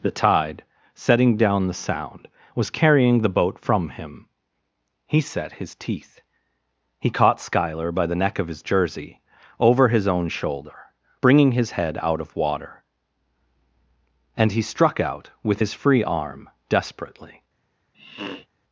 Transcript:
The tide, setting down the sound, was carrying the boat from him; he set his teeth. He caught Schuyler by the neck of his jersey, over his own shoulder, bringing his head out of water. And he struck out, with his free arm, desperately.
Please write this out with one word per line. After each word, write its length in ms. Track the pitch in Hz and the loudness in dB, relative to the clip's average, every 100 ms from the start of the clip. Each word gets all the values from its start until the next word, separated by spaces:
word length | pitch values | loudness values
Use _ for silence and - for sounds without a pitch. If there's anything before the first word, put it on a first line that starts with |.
The 100 | 101 | -4
tide, 520 | - 110 87 78 76 _ _ _ | 0 2 2 0 -10 _ _ _
setting 420 | - - 120 127 110 | -6 0 4 4 4
down 300 | 107 98 92 | 2 2 -2
the 60 | |
sound, 540 | 87 - 78 76 - - _ _ | -4 -6 -6 -8 -16 -20 _ _
was 140 | - 110 | -6 -6
carrying 520 | - 160 147 123 120 | 2 4 6 4 4
the 80 | 107 | 2
boat 300 | 92 90 - | 0 0 -2
from 300 | - 107 80 | -2 0 -2
him; 380 | - 76 71 _ _ _ _ _ _ _ _ _ | -8 -14 -14 _ _ _ _ _ _ _ _ _
he 140 | 151 | -2
set 400 | - 92 78 - | -2 -8 -8 -10
his 160 | 90 - | -12 -10
teeth. 460 | - 95 _ _ _ _ _ _ _ _ _ _ | -8 -8 _ _ _ _ _ _ _ _ _ _
He 80 | 120 | -6
caught 280 | - 110 123 | 2 2 2
Schuyler 540 | - 95 82 80 82 | -4 -2 -2 -6 -4
by 140 | 85 85 | -2 -2
the 100 | 85 | 0
neck 240 | 95 - | -2 -2
of 80 | 85 | -8
his 140 | 78 | -8
jersey, 580 | - 98 85 - 73 - _ _ - _ | -2 0 0 -4 -14 -18 _ _ -20 _
over 300 | 117 123 123 | 2 4 4
his 180 | 113 98 | 2 0
own 220 | 90 85 | 0 -2
shoulder, 640 | - 80 71 73 - - _ _ _ | -4 -6 -6 -10 -20 -20 _ _ _
bringing 300 | 127 143 139 | 4 6 4
his 180 | 123 113 | 2 -2
head 260 | - 82 76 | -2 -4 -2
out 180 | 82 80 | -2 -4
of 160 | 78 82 | -4 -4
water. 460 | 76 73 73 - _ _ _ _ _ _ _ _ _ _ _ _ _ _ _ - | -2 -4 -10 -20 _ _ _ _ _ _ _ _ _ _ _ _ _ _ _ 0
And 160 | 110 | 0
he 80 | 110 | 0
struck 400 | 107 - 160 - | -4 0 0 0
out, 300 | 78 69 - _ | -4 -6 -16 _
with 180 | 107 101 | -2 0
his 160 | 107 | -2
free 280 | - 139 131 | 0 2 2
arm, 480 | 98 82 73 69 71 _ _ | 2 -4 -6 -12 -20 _ _
desperately. 760 | 104 - - 76 - - - _ _ _ _ _ _ - - 98 87 _ _ _ | 0 0 -16 -18 -16 -20 -20 _ _ _ _ _ _ -20 -16 -14 -14 _ _ _